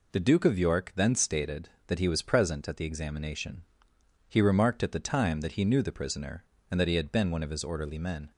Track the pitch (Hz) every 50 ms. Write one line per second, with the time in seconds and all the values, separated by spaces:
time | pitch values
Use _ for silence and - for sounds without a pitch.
0 | _ _ - 101 85 113 156 175 - 175 110 90 90 82 82 92 - - - 95
1 | 98 117 123 - - - 80 78 71 73 73 78 85 - _ _ _ - 90 80
2 | 92 87 80 - - - - 127 104 87 80 71 - - 76 - 85 78 80 76
3 | 80 76 73 76 78 76 73 - - - - 90 - _ _ _ _ _ _ _
4 | _ _ _ _ _ _ - 113 101 101 95 98 107 120 117 - 107 90 - 80
5 | - - - 139 120 85 80 76 76 80 - - 98 101 123 139 120 - - -
6 | 71 67 - - 71 69 69 85 _ _ _ _ _ _ 92 90 90 85 85 85
7 | 78 73 - 113 104 90 82 80 80 73 78 76 - 76 85 76 78 73 76 78
8 | 82 92 85 76 73 76 _